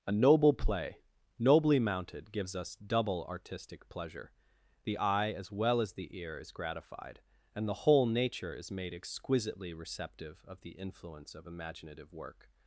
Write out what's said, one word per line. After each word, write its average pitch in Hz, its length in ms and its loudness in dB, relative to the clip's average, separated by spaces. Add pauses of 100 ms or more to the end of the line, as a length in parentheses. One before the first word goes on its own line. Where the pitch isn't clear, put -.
A 101 40 -2
noble 143 420 8
play, 87 440 0 (400)
nobly 147 400 6
mounted, 92 540 -2
gives 95 240 -4
us 90 220 -8
double 104 500 0
artistic - 640 -10
pleasure. 82 420 -10 (540)
The 104 120 -2
eye 104 360 2
as - 180 -10
well 117 300 2
as 104 120 -2
the 92 240 -10
ear 80 220 -8
is - 140 -14
gratified, - 680 -8 (360)
and 107 120 -2
the 107 140 -4
whole 143 240 6
nature 117 480 -2
is 73 160 -12
made 92 240 -6
exquisitely 95 800 -2
receptive 80 720 -10
of 92 140 -14
the - 180 -14
influence 85 560 -10
of 82 140 -14
imaginative 80 640 -10
work. 73 360 -14 (180)